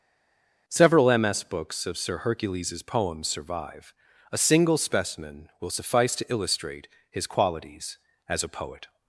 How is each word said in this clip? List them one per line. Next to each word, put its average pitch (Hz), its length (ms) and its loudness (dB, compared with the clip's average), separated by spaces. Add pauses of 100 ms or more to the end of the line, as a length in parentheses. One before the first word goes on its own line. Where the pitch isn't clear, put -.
(680)
Several 151 420 8
M 117 120 4
S. 104 220 0
books - 420 -8
of 87 100 -6
Sir 90 220 -6
Hercules's 92 640 -4
poems 85 460 -4
survive. 76 640 -10 (380)
A - 60 -4
single 165 400 4
specimen 78 720 -4 (120)
will 87 100 -6
suffice - 460 0
to - 160 -6
illustrate 82 580 -4 (220)
his 92 160 -6
qualities 80 720 -2 (320)
as 85 120 -2
a 82 60 -6
poet." - 380 -12 (220)